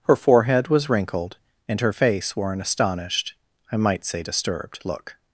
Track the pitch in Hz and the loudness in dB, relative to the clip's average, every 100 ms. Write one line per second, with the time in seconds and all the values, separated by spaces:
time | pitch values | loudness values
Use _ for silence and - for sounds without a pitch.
0 | - 135 - 120 117 127 127 151 143 110 | 4 2 6 4 6 0 2 0 2 0
1 | 92 90 87 - _ _ - 104 117 - | 0 -6 -6 -12 _ _ -6 -2 -2 2
2 | 127 98 - - 98 95 95 - 101 90 | 2 2 -4 -4 -4 -4 -6 0 0 0
3 | 90 - - _ _ _ _ 110 107 92 | -4 -6 -6 _ _ _ _ 0 2 0
4 | - 85 82 - - 85 - - 95 80 | -4 -8 -6 -6 -4 -6 -8 -10 -8 -8
5 | - - _ | -10 -20 _